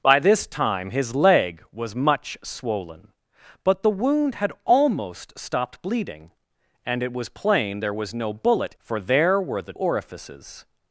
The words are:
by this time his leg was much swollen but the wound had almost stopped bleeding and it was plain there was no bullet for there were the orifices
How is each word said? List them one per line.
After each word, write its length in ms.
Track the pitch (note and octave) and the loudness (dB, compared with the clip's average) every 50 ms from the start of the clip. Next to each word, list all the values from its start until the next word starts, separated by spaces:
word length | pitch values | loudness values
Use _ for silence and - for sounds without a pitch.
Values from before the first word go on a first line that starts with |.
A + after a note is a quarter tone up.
| - | 8
by 160 | C3+ C3+ C#3+ | 6 6 6
this 280 | C#3 F#3+ G#3+ G#3 - | 6 4 4 4 0
time 420 | - - D3+ C#3 A2+ G2+ F#2 F#2 G2 | -8 -4 -2 0 0 0 -2 -4 -4
his 240 | G2+ C3+ C3+ A2+ A#2 | -2 -2 -2 -2 -2
leg 500 | C#3 D#3+ G3 F#3 C3 F#2+ F2+ F2 D#2+ - _ | 4 6 6 6 6 4 0 -6 -12 -20 _
was 240 | - A2 A#2 A2 G2+ | -8 -8 -8 -6 -4
much 420 | B2 C#3 D3+ D3 - - - - - - | 0 2 2 0 0 -2 -12 -14 -12 -12
swollen 640 | - - - - A#2+ A2 G2+ F2+ E2 D#2+ E2 - _ _ _ _ _ _ _ - - - _ _ | -14 -12 -8 -4 -4 -2 -2 -4 -8 -14 -16 -18 _ _ _ _ _ _ _ -20 -20 -20 _ _
but 200 | F#3 F#3+ F#3 - | 0 0 2 2
the 80 | G#3+ | 0
wound 440 | G3+ F#3 A3+ C4+ D4 D4+ D4 C#4 - | 0 2 0 2 2 2 0 0 -2
had 160 | - G3+ G3 - _ _ | -2 -4 -4 -4 _ _
almost 720 | - A#3+ C4+ D4 C#4+ G#3 C3 G#2 F#2 F2 - - - - | 4 6 6 6 4 2 0 -4 -6 -8 -12 -18 -18 -18
stopped 440 | - - - - B2+ B2+ - - - | -16 -8 -4 -2 -2 -2 -4 -8 -10
bleeding 500 | - F#3+ A#3 A#3+ F#3+ A#2 D#2 D#2 D#2 E2+ _ _ _ _ _ _ _ _ _ _ _ | -6 -4 -4 -4 -4 -6 -10 -12 -16 -20 _ _ _ _ _ _ _ _ _ _ _
and 180 | B2 B2 B2 B2 | -4 -2 -2 -2
it 100 | B2+ B2 | -2 -2
was 160 | B2+ A#2+ - | -4 -6 -6
plain 500 | _ - - G#3 G#3 D3+ A2 G2+ G2+ G#2 | _ -4 0 2 2 2 2 -2 -4 -4
there 140 | G#2+ G#2 G#2 | -4 -4 -2
was 200 | G#2+ G#2+ G2+ A#2 | -2 -4 -4 -4
no 200 | A#2 A#2 G#2+ G#2+ | -4 -4 -4 -6
bullet 400 | A2 - - A#3 D#3+ G2+ F2+ - _ | -2 0 2 2 2 0 -4 -6 _
for 200 | _ - A#2 G#2+ | _ -6 -6 -6
there 400 | F#2 F#2+ B2+ C#3+ D#3+ F3+ F#3+ G3+ | 0 2 2 4 4 4 2 0
were 220 | F#3+ D3 A#2 G2 | 0 -2 -4 -6
the 120 | F2+ - F2+ | -6 -8 -8
orifices 920 | - F#3+ F3 C#3 G#2+ - _ F#2 E2 - - C#2+ C#2 - - - - - _ _ _ _ _ | -4 -2 -2 -2 -2 -4 _ -16 -14 -14 -16 -18 -18 -18 -20 -20 -20 -20 _ _ _ _ _